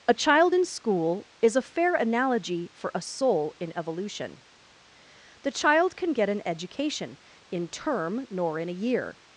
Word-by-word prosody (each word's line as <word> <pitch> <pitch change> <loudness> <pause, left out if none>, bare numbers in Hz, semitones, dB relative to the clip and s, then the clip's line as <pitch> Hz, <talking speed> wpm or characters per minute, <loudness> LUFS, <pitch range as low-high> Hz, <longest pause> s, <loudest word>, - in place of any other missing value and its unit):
A 240 - +8
child 310 +8 +6
in 365 0 +5
school 190 - -1
is 230 +2 +5
a 260 - +5
fair 340 +7 +1
analogy 230 - 0
for - - -7
a 180 - -3
soul 165 - 0
in 170 -1 -8
evolution. 175 +4 -7 1.0
The 275 - -2
child 330 +3 +4
can 350 -4 -1
get 210 -5 +2
an 205 0 -2
education 185 - -5 0.3
in 175 -2 -4
term 240 - -3
nor 170 -4 -2
in 165 +2 -5
a - - -4
year. 230 +7 -2
225 Hz, 160 wpm, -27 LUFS, 175-290 Hz, 1.0 s, A